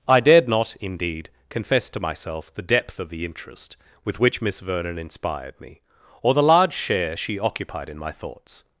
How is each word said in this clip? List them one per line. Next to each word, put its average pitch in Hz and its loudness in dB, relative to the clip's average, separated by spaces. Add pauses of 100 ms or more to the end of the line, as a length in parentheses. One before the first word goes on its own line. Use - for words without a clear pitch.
I 131 6
dared 147 8
not, 113 0
indeed, 85 -6 (200)
confess 120 0
to 107 -8
myself 80 -6
the - -10
depth 107 0
of 87 -8
the 82 -6
interest - -12 (260)
with 104 -6
which 123 2
Miss 104 -2
Vernon 87 -4
inspired 80 -8
me, - -18 (400)
or 127 2
the 143 4
large 165 6
share 90 -2
she 101 -6
occupied 95 -4
in 76 -12
my 76 -8
thoughts. - -14 (160)